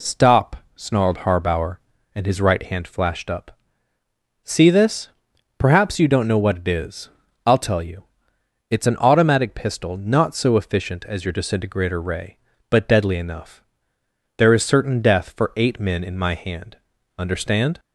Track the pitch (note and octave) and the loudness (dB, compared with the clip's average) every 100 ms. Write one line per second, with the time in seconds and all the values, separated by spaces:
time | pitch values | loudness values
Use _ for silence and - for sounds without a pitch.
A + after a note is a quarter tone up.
0 | - - B2+ A#2 - - _ _ - G#2+ | -10 2 6 6 2 -18 _ _ -4 0
1 | F#2+ F2 G2+ F2+ E2+ E2+ E2 F2+ _ _ | 0 0 0 0 0 -2 -4 -10 _ _
2 | _ G#2 F#2+ F2+ G2 F#2 - F#2 E2+ - | _ -8 -6 0 2 0 -4 -10 -8 -4
3 | F2+ E2+ - E2+ - _ _ _ _ _ | -4 -4 -8 -10 -10 _ _ _ _ _
4 | _ _ _ _ - - E3 F#3 A3 - | _ _ _ _ -8 4 4 6 0 -2
5 | - _ _ _ _ _ C3 F3 G3+ - | -14 _ _ _ _ _ 2 4 2 0
6 | D#3 C3 A2+ G#2+ G#2 F#2 F2+ F2 D#2+ - | 2 2 2 2 0 -2 -4 -4 -6 -14
7 | - _ _ _ - C3 - F2+ E2+ F#2 | -20 _ _ _ 2 2 2 -4 -6 -14
8 | _ _ _ _ _ _ _ A2 B2 A#2 | _ _ _ _ _ _ _ -2 0 2
9 | B2 D3+ E3 C#3 A#2+ - A2 - E2+ F#2 | 4 4 4 2 -2 -4 -8 -6 -10 -8
10 | G2+ C3+ D#3 - B2+ A2 - G2 - F2+ | -2 0 0 0 2 0 0 -4 -4 -10
11 | - G2+ F2+ F2 - G2 F#2 F#2+ F2+ F2 | -8 -8 -6 -6 -4 -6 -4 -4 -2 -4
12 | E2+ E2+ F2+ _ _ _ _ A2+ - A2 | -6 -8 -10 _ _ _ _ 0 4 2
13 | G2+ F2 E2+ D#2+ - - _ _ _ _ | 2 -4 -6 -10 -16 -20 _ _ _ _
14 | _ _ _ - A2+ A2+ - C#3 C3+ B2 | _ _ _ 2 4 4 4 2 2 0
15 | A2 F#2+ - - A2 - A#2+ - G2+ F2 | 2 2 0 -6 -4 0 -2 -2 -4 -4
16 | F2+ F#2 F2+ E2+ F#2 E2+ - - _ _ | -6 -4 -4 -4 -8 -12 -14 -20 _ _
17 | _ - F2 F2+ - G#2 C3 E3+ _ | _ -10 -6 -6 -2 -2 -2 -4 _